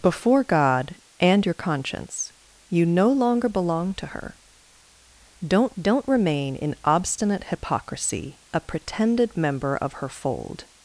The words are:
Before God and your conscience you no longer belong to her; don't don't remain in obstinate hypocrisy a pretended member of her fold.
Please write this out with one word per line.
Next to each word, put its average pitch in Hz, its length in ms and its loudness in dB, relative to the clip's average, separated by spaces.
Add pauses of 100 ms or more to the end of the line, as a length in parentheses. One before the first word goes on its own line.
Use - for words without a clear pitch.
Before 247 420 4
God 139 520 2 (240)
and 190 260 6
your 170 80 0
conscience - 800 -6 (360)
you 170 180 2
no 180 240 4
longer 240 360 2
belong 180 480 -2
to - 120 -10
her; - 340 -12 (1040)
don't 196 340 2
don't 214 280 0
remain 151 480 2
in 151 200 -4 (100)
obstinate 185 600 0
hypocrisy - 920 -6 (140)
a 165 80 0
pretended 233 760 0
member 139 380 0
of - 180 -4
her - 140 -8
fold. - 600 -8 (180)